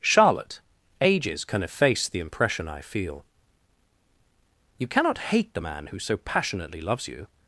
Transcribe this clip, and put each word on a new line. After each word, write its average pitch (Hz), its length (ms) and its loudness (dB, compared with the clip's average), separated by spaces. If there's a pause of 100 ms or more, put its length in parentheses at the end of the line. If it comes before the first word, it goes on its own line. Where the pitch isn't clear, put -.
Charlotte, - 600 4 (380)
ages 180 460 2
can 98 180 -2
efface 131 460 2
the 90 100 -4
impression 85 480 0
I 73 140 -10
feel 78 440 -6 (1600)
you 127 60 -2
cannot 311 320 2 (100)
hate 220 240 0
the 82 80 -4
man 76 280 -8
who 95 120 -10
so - 160 -2
passionately 87 640 -4
loves 101 260 -4
you!" 64 220 -12 (200)